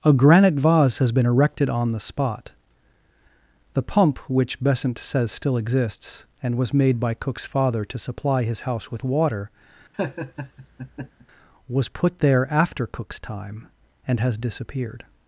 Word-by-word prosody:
A 150 - +7
granite 155 +5 +7
vase 155 -4 +5
has 130 -4 +2
been 125 0 +3
erected 140 +3 +3
on 120 0 -1
the 110 - -4
spot. 125 +2 -4 1.2
The 135 - +1
pump 180 -10 +3
which 130 -1 0
Besant 130 -3 0
says 120 -5 -1
still 135 -4 -2
exists, 115 0 -3 0.2
and 120 -1 -2
was 125 -1 -1
made 135 -4 +3
by 120 -1 0
Cook's 125 +2 -6
father 130 -5 -1
to 125 +5 -9
supply 130 +2 -2
his 115 -1 -4
house 120 -4 -5
with 115 +3 -9
water, 130 -7 -1 2.2
was 130 0 -1
"put 175 0 -2
there 135 -2 +3
after 150 -6 +1
Cook's 115 -1 -10
time," 105 +1 -12 0.4
and 125 -2 -1
has 120 -1 0
disappeared. 120 0 -7
125 Hz, 145 wpm, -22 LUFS, 115-140 Hz, 2.2 s, A